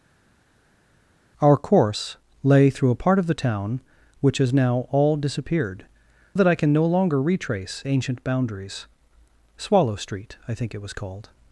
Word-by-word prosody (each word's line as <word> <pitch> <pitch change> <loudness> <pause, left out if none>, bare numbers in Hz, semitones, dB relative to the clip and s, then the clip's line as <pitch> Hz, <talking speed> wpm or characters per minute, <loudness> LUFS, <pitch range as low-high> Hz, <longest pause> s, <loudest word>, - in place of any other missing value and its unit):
Our 145 -1 +7
course 120 - +1 0.3
lay 140 0 +7
through 130 -1 0
a 120 - -5
part 190 +2 +3
of 185 - -1
the 165 - 0
town 120 -1 -4 0.4
which 135 0 +2
has 135 -2 +1
now 125 -2 +1
all 145 +3 +2
disappeared, 145 - -4 0.5
that 200 0 +3
I 175 - +5
can 150 -2 +1
no 155 +2 +3
longer 175 -5 +1
retrace 135 - -4
ancient 130 -2 -2
boundaries, 110 -7 -5 0.7
Swallow 105 - +2
Street, 100 +2 -11
I 120 - -6
think 115 -2 -7
it 105 - -11
was 100 - -11
called. 100 +1 -13
130 Hz, 150 wpm, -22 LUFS, 110-150 Hz, 0.7 s, Our